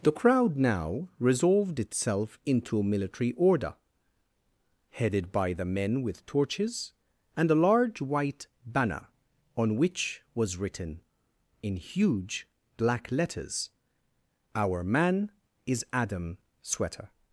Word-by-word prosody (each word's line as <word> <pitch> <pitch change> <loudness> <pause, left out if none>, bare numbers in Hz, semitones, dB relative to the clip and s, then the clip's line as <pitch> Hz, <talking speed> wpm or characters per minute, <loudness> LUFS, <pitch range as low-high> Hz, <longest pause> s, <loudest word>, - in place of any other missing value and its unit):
The 150 - +7
crowd 240 - +5
now 120 - 0
resolved 170 +9 +4
itself 105 +1 -2
into 120 -6 +1
military 100 +4 -1
order, 180 -1 +3 1.2
headed 100 -5 -1
by 95 -3 +1
the 90 +1 -5
men 100 +8 -1
with 100 -6 -6
torches 200 +11 -1 0.4
and 160 0 +3
a 155 - +6
large 225 +5 +5
white 140 0 -2 0.2
banner 115 - -1 0.5
on 110 -2 +2
which 175 +7 0
was 110 -6 -1
written 90 -4 -7 0.6
in 100 -2 -3
huge 110 - -1 0.3
black 115 +1 0
letters, 170 +7 -2 0.8
'Our 90 -4 0
man 180 - +2 0.4
is 125 -2 -1
Adam 100 -8 -3 0.3
Sweater'. - - -4
120 Hz, 110 wpm, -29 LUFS, 100-165 Hz, 1.2 s, The